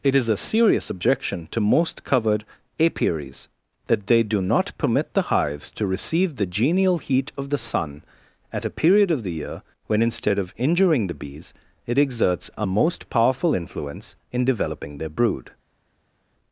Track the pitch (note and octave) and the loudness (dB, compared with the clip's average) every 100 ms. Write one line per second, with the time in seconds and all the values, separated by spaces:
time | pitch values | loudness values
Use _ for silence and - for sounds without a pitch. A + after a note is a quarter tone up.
0 | C#3 C3+ A#2 G2+ - A3 A#3 A#2 - F#2 | 2 2 2 0 0 2 4 2 -2 -2
1 | A2+ C3+ - F#2 D#2+ A#2 G#2 C3 E3+ - | 0 0 -2 -8 -4 -2 2 2 0 -6
2 | - C3 A2 G#2+ - - _ - D#3+ - | 0 0 2 -2 -4 -20 _ 0 0 2
3 | G#2+ E2 C#2 C2 - _ _ _ - A2 | -2 0 -6 -12 -18 _ _ _ -2 -2
4 | G2+ A#2 A2 G#2 F#2 C3+ - - C3+ A#2+ | 4 2 4 0 2 0 0 -2 0 0
5 | - G3+ - G#2 D2+ D2 - - G2+ F#2+ | 0 -4 0 0 0 -4 -10 -4 -2 0
6 | - E3 F#3 B2+ F#2+ F2+ C3 F#3 F#3+ F3 | 0 0 -2 -2 -4 0 0 2 2 0
7 | - C3+ C3 - C#3 C#3 - G2+ D#2 D2 | 0 0 0 -8 -4 -2 0 0 -2 -10
8 | - _ _ _ _ A2 G#2+ - D#3+ G#3 | -18 _ _ _ _ -6 -6 0 2 4
9 | F#3+ D3 G#2 D#2+ C#2+ E2 _ _ - G#2+ | 2 0 -2 -4 -6 -8 _ _ -2 2
10 | A#2 - - G2 F#2 - C3+ E3+ F#3+ C#3+ | 2 2 0 0 -2 -2 0 2 2 2
11 | F#2+ D2+ C#2+ C#2+ - - _ _ - B2 | -2 -4 -8 -10 -14 -18 _ _ -2 0
12 | C#3+ A#2+ F#2+ F2+ - - G#2 F#2+ D#3 - | 0 2 2 2 -4 -4 -2 2 0 -2
13 | - B2+ A#2 B2+ F3 G#2 E2 F2 C#2+ E2 | -2 2 2 2 0 0 -2 -6 -6 -8
14 | - - _ B2 B2+ A2+ D#2+ D#2+ D2 D2 | -12 -16 _ 0 0 0 -2 -2 -8 -6
15 | D#2 D#2 A#2 C#2+ - _ _ _ _ _ | -6 0 0 0 -8 _ _ _ _ _
16 | _ _ _ _ _ | _ _ _ _ _